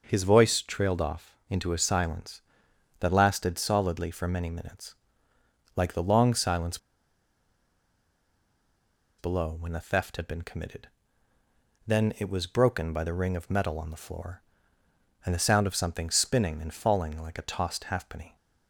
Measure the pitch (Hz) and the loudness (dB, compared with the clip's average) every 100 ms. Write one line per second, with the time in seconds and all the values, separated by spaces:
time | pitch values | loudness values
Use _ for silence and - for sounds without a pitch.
0 | - 107 92 110 113 - - - 98 90 | 0 -2 6 8 8 2 -4 -2 0 0
1 | 78 82 - _ _ 95 87 85 - 92 | -2 -4 -14 _ _ -4 -2 0 2 2
2 | 82 82 - - _ _ _ _ _ _ | 0 -4 -10 -20 _ _ _ _ _ _
3 | 87 95 101 - 92 87 - 104 92 85 | 2 6 6 4 -4 -4 0 2 2 -2
4 | 85 - 87 90 85 85 82 - - _ | -6 -4 -4 -2 -4 -8 -12 -16 -20 _
5 | _ _ _ _ _ _ _ - 90 - | _ _ _ _ _ _ _ -2 -2 -2
6 | 87 110 123 117 - 87 85 - _ _ | 2 4 4 2 0 -2 -2 -8 _ _
7 | _ _ _ _ _ _ _ _ _ _ | _ _ _ _ _ _ _ _ _ _
8 | _ _ _ _ _ _ _ _ _ _ | _ _ _ _ _ _ _ _ _ _
9 | _ _ 87 90 82 80 82 82 - 95 | _ _ -4 -2 -2 -4 -6 -6 0 -2
10 | - - 80 85 - 85 82 - - _ | 0 -10 -8 -8 -8 -8 -10 -12 -20 _
11 | _ _ _ _ _ _ _ _ - 110 | _ _ _ _ _ _ _ _ 0 2
12 | 107 - 98 95 87 - 123 - 82 80 | 2 0 -4 -4 -2 4 4 4 -4 -2
13 | 82 90 92 90 - 98 90 78 80 80 | -2 -2 -2 -2 -2 -2 0 -4 -8 -12
14 | - 82 85 92 _ _ _ _ _ _ | -12 -12 -10 -14 _ _ _ _ _ _
15 | _ _ - 87 - 104 98 - 87 85 | _ _ -2 0 4 4 4 -2 -4 -4
16 | 82 - - 131 92 78 80 - 110 101 | -2 -2 2 2 0 -2 -8 -2 2 2
17 | 80 78 82 - - - 87 - - 92 | 0 -6 -10 -10 -8 -4 -2 -4 -6 -8
18 | - 76 - _ _ _ | -6 -16 -16 _ _ _